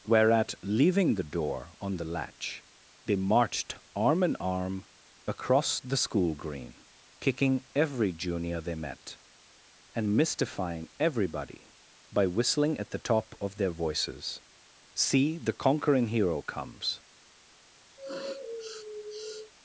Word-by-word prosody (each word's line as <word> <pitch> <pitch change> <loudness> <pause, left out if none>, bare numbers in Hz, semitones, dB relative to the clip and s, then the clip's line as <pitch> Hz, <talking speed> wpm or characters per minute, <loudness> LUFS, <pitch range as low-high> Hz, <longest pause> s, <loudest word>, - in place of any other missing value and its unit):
Whereat, 110 0 +5
leaving 150 - +4
the 95 - -2
door 75 0 -4
on 100 -1 -3
the 85 - -5
latch, 80 -3 -6 0.4
they 105 - +2
marched 105 +5 +2 0.2
arm 145 - +4
in 175 - +3
arm 95 +1 -3 0.4
across - - +2
the 130 +1 -2
School 90 -10 +2
Green 70 -5 -9 0.4
kicking 130 0 +2
every 135 -9 +2
junior 85 0 -3
they 85 +1 -5
met, 80 -1 -8 0.8
and 105 -2 +1
mystifying 95 - 0
everybody 120 - -1 0.4
by 100 - +4
whistling 135 - +3
at - - -7
the - - -4
top 110 -2 0
of 100 0 -5
their 95 -3 +1
voices, 80 -2 -2 0.5
"See 145 +4 +4
the - - -1
conquering 135 -2 +3
hero 100 -9 +1
comes." - - -4
105 Hz, 115 wpm, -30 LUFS, 85-130 Hz, 0.8 s, Whereat